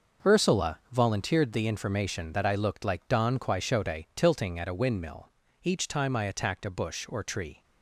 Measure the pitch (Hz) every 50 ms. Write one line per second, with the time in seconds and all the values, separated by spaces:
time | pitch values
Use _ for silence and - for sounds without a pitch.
0 | _ _ _ _ - 190 214 214 - - 131 101 82 80 78 - _ _ 120 127
1 | 120 117 107 101 - - 165 165 151 117 110 120 110 113 107 - - 104 98 101
2 | 104 92 - - 82 80 - 101 98 101 101 101 107 101 - - - 104 90 87
3 | _ _ 131 113 113 117 131 127 - - 101 92 - - 131 110 95 85 80 78
4 | 78 _ _ - - 170 156 - 113 92 85 85 85 92 90 90 123 131 113 95
5 | 82 78 - - - _ _ _ _ _ _ _ - 175 185 - - - - 151
6 | 135 135 131 117 104 98 - - - 104 92 _ - 104 92 - 98 80 - -
7 | - - - 110 92 - - 107 87 73 - - _ _ _ _